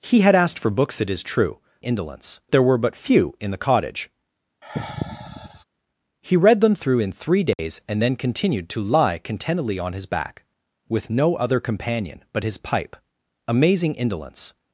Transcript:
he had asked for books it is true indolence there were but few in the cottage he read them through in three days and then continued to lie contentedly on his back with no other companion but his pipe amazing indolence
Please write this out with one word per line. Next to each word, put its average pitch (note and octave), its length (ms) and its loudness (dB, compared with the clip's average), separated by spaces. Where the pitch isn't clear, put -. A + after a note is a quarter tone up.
he A#3 200 4
had F#3+ 140 8
asked F3 240 2
for A2+ 120 -2
books A#2+ 280 -2
it G2+ 100 -2
is F#2+ 140 -6
true - 360 -2
indolence F#2 680 -6
there C3+ 120 6
were B2+ 160 4
but A2+ 160 -2
few A2 440 2
in G#2 120 -6
the G2 140 -8
cottage G#2+ 440 -2
he - 160 2
read G3+ 240 6
them G#3+ 140 4
through B2+ 240 2
in G2+ 120 0
three F#3+ 320 0
days F#2 460 -4
and G#2+ 100 0
then B2 160 2
continued B2 540 -2
to A2+ 120 -6
lie G#2+ 360 2
contentedly A2+ 640 -4
on F2 140 -4
his F#2+ 120 -8
back - 380 -8
with A2+ 220 -2
no D3 260 2
other B2 240 0
companion A2+ 720 -6
but G#2+ 120 -4
his A2 160 -6
pipe - 360 -4
amazing D#3+ 480 2
indolence F2+ 600 -6